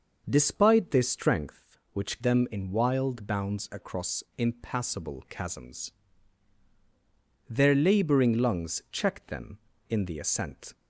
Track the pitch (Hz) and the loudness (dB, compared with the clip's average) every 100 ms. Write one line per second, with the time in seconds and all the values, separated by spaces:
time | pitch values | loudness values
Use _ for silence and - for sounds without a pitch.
0 | _ _ - 139 - - 208 226 175 131 | _ _ 0 0 0 4 6 6 4 0
1 | 123 - - 98 71 - _ _ _ 101 | 2 0 2 2 -2 -12 _ _ _ -6
2 | 101 - 123 123 123 104 95 101 123 131 | -6 -2 2 2 2 -2 -4 0 0 0
3 | 135 120 104 101 98 104 - 101 - 92 | -2 -4 -4 -2 -2 -4 -6 -12 -8 -6
4 | 90 - - - 120 117 - 127 120 - | -6 -8 -10 -4 -4 -4 -6 -6 -4 -6
5 | 78 67 - - 87 - 62 - - _ | -8 -10 -12 -8 -8 -8 -14 -14 -14 _
6 | _ _ _ _ _ _ _ _ _ _ | _ _ _ _ _ _ _ _ _ _
7 | _ _ _ _ _ 117 143 139 165 208 | _ _ _ _ _ 2 4 6 4 4
8 | 160 139 123 113 123 90 82 - _ - | 4 4 4 4 2 0 -4 -8 _ -4
9 | 202 - - 69 57 104 _ _ _ 110 | -4 -4 -12 -12 -10 -18 _ _ _ -2
10 | 90 76 - - 85 67 - - | -2 -4 -4 -4 -6 -8 -20 -20